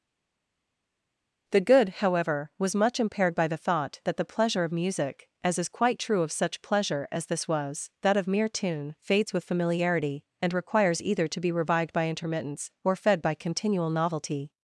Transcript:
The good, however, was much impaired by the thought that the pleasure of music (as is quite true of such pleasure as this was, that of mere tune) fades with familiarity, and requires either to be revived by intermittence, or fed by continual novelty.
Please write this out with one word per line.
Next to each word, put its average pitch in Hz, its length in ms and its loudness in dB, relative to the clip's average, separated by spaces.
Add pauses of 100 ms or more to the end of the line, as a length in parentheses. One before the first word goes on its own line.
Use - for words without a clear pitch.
(1500)
The 202 100 4
good, 233 280 6 (100)
however, 170 580 0
was 190 180 -2
much 214 240 2
impaired 196 340 0
by 165 140 2
the 160 80 -2
thought 156 480 -2
that 175 140 -2
the 170 80 0
pleasure 214 400 0
of 160 60 -4
music 170 580 -4 (120)
(as 180 160 0
is 175 120 -4
quite 247 280 0
true 202 240 0
of 156 80 0
such - 320 -4
pleasure 196 480 -2
as - 180 -6
this - 200 -4
was, 143 420 -4 (120)
that 202 160 4
of 185 100 0
mere 214 220 0
tune) 156 500 -4
fades 208 320 0
with 175 140 -2
familiarity, 170 800 0 (160)
and 180 100 0
requires 180 500 0
either 180 280 0
to - 100 -6
be 175 100 0
revived 165 440 0
by 160 160 0
intermittence, 160 600 -6 (120)
or 190 140 0
fed 196 240 2
by 156 120 0
continual 170 560 -2
novelty. 160 640 -2 (200)